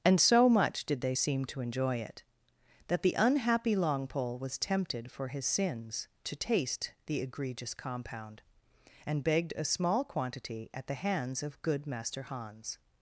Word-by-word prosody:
And 185 +1 +7
so 240 +8 +9
much 220 -5 +4
did 145 -5 -1
they 130 0 0
seem 135 0 +1
to 130 - -7
enjoy 125 +1 -1
it, 110 - -9 0.6
that 175 +1 0
the 185 - +4
unhappy 235 -2 +4
Longpole 135 -7 -1
was 135 0 -4
tempted 165 - -1
for 135 -1 -6
his 135 0 -5
sins 115 - 0 0.2
to 150 - -4
taste 175 - 0
the 150 -3 -2
egregious 130 -2 -5
compound, 115 -4 -9 0.6
and 150 -2 -1
begged 165 +1 +2
a 155 - -3
small 180 - +2
quantity 125 - -6
at 130 -1 -9
the 140 - -3
hands 140 -7 -2
of 150 -1 -8
good 150 -2 -1
Master 130 0 -5
Hans. 115 -4 -8
135 Hz, 160 wpm, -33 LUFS, 125-175 Hz, 0.6 s, so